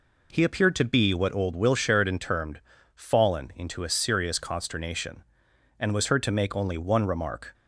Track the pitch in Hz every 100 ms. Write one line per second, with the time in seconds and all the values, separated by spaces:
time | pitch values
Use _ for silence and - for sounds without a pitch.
0 | _ _ _ - 165 - 185 - 123 131
1 | 101 87 95 101 92 82 117 131 - 107
2 | 95 92 - 87 78 71 _ _ _ _
3 | - 117 107 82 64 - 87 - 85 -
4 | - 104 87 80 - 85 - 82 82 85
5 | - - _ _ _ _ _ _ 110 104
6 | - 139 123 104 101 101 95 82 87 110
7 | 101 85 80 - - _